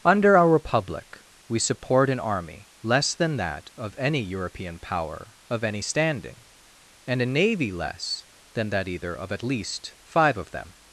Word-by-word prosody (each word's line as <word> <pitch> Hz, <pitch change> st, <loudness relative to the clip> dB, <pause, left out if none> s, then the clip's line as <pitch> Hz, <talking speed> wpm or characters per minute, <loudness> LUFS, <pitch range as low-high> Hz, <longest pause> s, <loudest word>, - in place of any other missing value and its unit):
Under 200 Hz, +3 st, +8 dB
our 170 Hz, -2 st, +9 dB
Republic 120 Hz, -, 0 dB, 0.3 s
we 115 Hz, -, -1 dB
support 130 Hz, +2 st, +3 dB
an 130 Hz, -2 st, 0 dB
army 100 Hz, -3 st, -5 dB
less 130 Hz, +6 st, +3 dB
than 160 Hz, -4 st, 0 dB
that 85 Hz, -8 st, -5 dB
of 105 Hz, -2 st, -9 dB
any 140 Hz, +3 st, +1 dB
European 90 Hz, -4 st, -7 dB
power 90 Hz, -, -7 dB
of 120 Hz, -2 st, -4 dB
any 105 Hz, -2 st, -2 dB
standing 155 Hz, +1 st, -1 dB, 0.7 s
and 125 Hz, -1 st, -1 dB
a -, -, +3 dB
navy 145 Hz, -, +2 dB
less 85 Hz, -3 st, -5 dB, 0.3 s
than 110 Hz, -2 st, -2 dB
that 95 Hz, -1 st, -1 dB
either 90 Hz, -1 st, -6 dB
of 95 Hz, +4 st, -8 dB
at 100 Hz, -, -7 dB
least 120 Hz, -5 st, -4 dB
five -, -, +4 dB
of -, -, -9 dB
them. -, -, -11 dB
115 Hz, 165 wpm, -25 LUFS, 95-140 Hz, 0.7 s, our